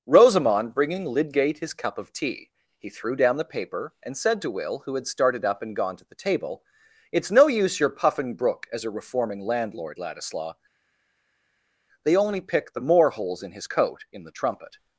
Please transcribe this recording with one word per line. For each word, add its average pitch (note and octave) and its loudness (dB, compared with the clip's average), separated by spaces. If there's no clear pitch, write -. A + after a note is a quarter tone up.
Rosamond C3 6
bringing D#3+ -2
Lydgate C#3+ 0
his D#3+ -10
cup - -6
of G2+ -14
tea, - -8
he G#2 -14
threw A#2+ -6
down B2+ 4
the D#3+ -4
paper, G#2+ -8
and - -12
said A3+ 0
to D3+ -4
Will, F#2+ -6
who C3+ -6
had C3 -4
started B2 0
up G2+ -2
and A2 -10
gone F#2+ -4
to - -20
the - -20
table, - -4
"It's E3+ -2
no B3 6
use A3 -2
your C#3+ 2
puffing C#3+ -2
Brooke A#2 -2
as A2+ -8
a A2+ -6
reforming G#2+ -6
landlord, G2 -6
Ladislaw: E2 -8
they D#3+ 4
only G3+ 0
pick - -4
the B2 -8
more D#3 6
holes F#2 -8
in F2+ -12
his G2 -14
coat - -2
in F#2+ -16
the D#2+ -18
'Trumpet. - -6